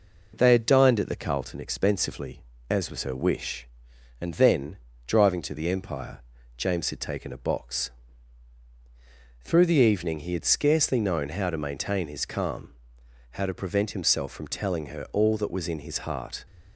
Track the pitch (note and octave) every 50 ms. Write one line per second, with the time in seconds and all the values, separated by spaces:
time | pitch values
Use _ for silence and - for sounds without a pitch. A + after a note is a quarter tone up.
0 | - - - - - - - - B2 B2 B2 A#2+ A2+ - C3+ C3 C3+ C3 A#2+ G#2
1 | - - - - - F2+ C#2+ C#2 B1+ - - C#2+ C#2+ - - - - G2+ G#2 F#2+
2 | - - D2 - D2 C2 B1+ - - - - - - - G#2 G2+ F2 - D#2 -
3 | - C2+ C2 C2 D2+ F#2 D#2 - - - - - - - - - - - - -
4 | - - - - F2 F2 D#2+ F2+ C3 B2 F#2 D2 C#2 D2 F#2+ - - - - -
5 | - - - A2 G#2 G2 F2+ F2 - - D2+ D#2 D#2+ E2+ F#2 F#2+ - - D#2 C2+
6 | B1+ A#1 - - - - - - - - - - - F#2+ F2+ E2+ D#2 - D#2 -
7 | - - D2 C#2 - C#2+ C2+ C2 - E2+ D2+ - - - - - - - - -
8 | - - - - - - - - - - - - - - - - - - - -
9 | - - - - - - - - - - - E3+ F3+ E3 E3+ D3 B2 A2 G#2 F2
10 | E2 E2+ D#2+ D#2 D2+ F2 F2+ E2+ - - - - - C#3+ D#3 D#3+ D3+ - C3+ A#2+
11 | G#2+ G2 F2 D#2+ C#2+ C#2+ D2+ F#2+ G2 F2+ E2 D#2 D2 C#2+ C#2+ C2+ - - G2+ G2
12 | F2 D2 D2 C#2 - - - G#2 F#2 E2 B1+ G1+ - - - - - - - -
13 | - - - - - - - - G2 F#2+ F#2 - G2 F2+ F#2 G2+ G#2+ G#2+ - G2
14 | E2+ - - E2 C#2 C#2 - - D#2+ - - - G#2+ G2 F2+ E2 D2+ C2+ D2 D2+
15 | C#2+ - - G2+ G#2+ A2 A2 G#2 G#2+ - - F#2+ E2 F2 E2 D#2 C#2 D#2+ D2+ -
16 | - - D2+ C2 A#1 A1 - - - - - - - - -